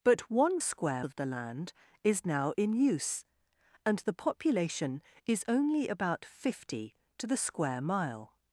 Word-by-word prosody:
But 245 -1 +5
one 305 +10 +5
square 150 - 0
of 145 -2 -7
the 140 - -3
land 125 +6 -6 0.3
is 210 -3 +3
now 145 -2 +1
in 210 +2 +2
use, 270 +4 +2 0.6
and 215 -2 +3
the 215 - -2
population 170 - 0 0.2
is 225 -5 +2
only 285 +2 +3
about 180 -5 -1
fifty 130 - -5 0.2
to 240 - -5
the 265 +2 +1
square 135 - 0
mile. 150 - -3
185 Hz, 150 wpm, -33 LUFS, -, 0.6 s, But